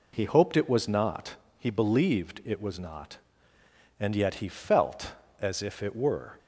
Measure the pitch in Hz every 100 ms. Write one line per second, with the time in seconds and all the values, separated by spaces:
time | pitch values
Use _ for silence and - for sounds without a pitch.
0 | _ - 104 147 - 160 - 120 - 104
1 | 107 78 - - _ _ 120 110 107 113
2 | 185 107 80 - - 98 104 92 87 78
3 | 76 - _ _ _ _ _ _ _ _
4 | 104 104 98 - 95 - - 208 67 -
5 | - - _ _ 101 92 101 - 101 107
6 | 139 85 62 -